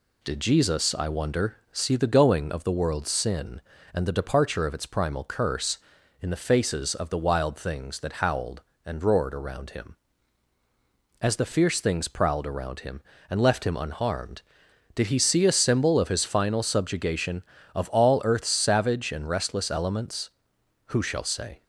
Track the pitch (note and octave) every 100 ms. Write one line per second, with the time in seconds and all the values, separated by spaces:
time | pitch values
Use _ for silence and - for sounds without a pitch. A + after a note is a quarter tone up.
0 | _ _ - D2 G#2 D#3+ G#2 D#2 - -
1 | D2+ D#2 D2+ D#2+ G#2+ - _ - - B2+
2 | A#2+ C3 C#3+ E2+ D2 E2+ - F2+ E2+ D2+
3 | D2 - A#2 F2 A1 A#1+ _ - - F2+
4 | F2 F#2 - C#3+ D3+ - D#2 - - -
5 | E2 C2+ - - G#2+ C2 - - _ _
6 | _ _ F2+ F2 - B2+ A#2 D2+ C2+ -
7 | E2+ F2 E2 E2+ D#2 D2 F2+ C#2+ C2 -
8 | D#2 - F2+ C#2 A#1+ C2 _ _ - D#2+
9 | F#2+ G2+ C2+ C#2 C#2 C2 - - - -
10 | _ _ _ _ _ _ _ _ _ _
11 | _ _ A#2+ - A#2+ - E3+ - A2 F2
12 | - - F2 D2 C#2+ C#2 C2 C2 C2+ C2+
13 | _ - - G2 B2+ B2 G2 D#2+ D2+ -
14 | A#2+ B1+ B1+ - _ _ _ _ _ -
15 | G#2 B2+ - E3+ F#3+ - - B2 D3+ D#3
16 | F2+ F#2 - G#2 G2+ A2 A2+ G#2+ F#2 F#2
17 | F2 E2 - F2+ - - - - F2+ A2+
18 | B2 C3+ A2 A#2 - - - G#2+ A2+ A#2+
19 | - D#2 D2+ F2+ - G2+ - D#2+ F2+ G#2
20 | A#2+ - - _ _ _ _ _ - B2
21 | - B1+ - - A#2 -